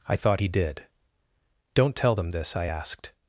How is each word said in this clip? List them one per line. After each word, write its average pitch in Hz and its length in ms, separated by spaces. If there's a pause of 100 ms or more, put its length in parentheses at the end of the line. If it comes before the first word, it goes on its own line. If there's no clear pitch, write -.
"I 98 80
thought 101 260
he 98 100
did. 87 380 (880)
Don't 135 200
tell 120 200
them 87 180
this 82 240
I 85 120
asked." - 480 (160)